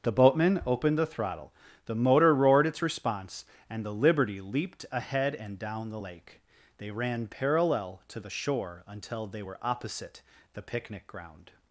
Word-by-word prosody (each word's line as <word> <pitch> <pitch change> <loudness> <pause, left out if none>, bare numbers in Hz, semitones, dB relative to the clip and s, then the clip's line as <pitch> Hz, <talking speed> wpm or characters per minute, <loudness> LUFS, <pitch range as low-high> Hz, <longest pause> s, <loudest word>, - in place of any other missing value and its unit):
The 115 - +1
boatman 160 - +6
opened 150 +5 +1
the 160 - +3
throttle, 160 0 -6 0.3
the 115 - -5
motor 130 +7 +7
roared 135 +1 +6
its 160 0 -3
response 115 - -4 0.2
and 110 0 -7
the 105 - -6
Liberty 120 -5 +3
leaped 140 - -5
ahead 135 +3 -1
and 100 -7 -11
down 110 +1 -7
the 110 0 -9
lake. 90 -5 -14 0.4
They 105 0 -11
ran 120 +1 -4
parallel 135 - 0
to 115 - -10
the 105 - -14
shore 95 -7 -4
until 105 +2 -9
they 105 +1 -10
were 95 -1 -11
opposite 120 0 -6 0.3
the - - -11
picnic - - -9
ground. - - -16
120 Hz, 165 wpm, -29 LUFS, 105-145 Hz, 0.4 s, motor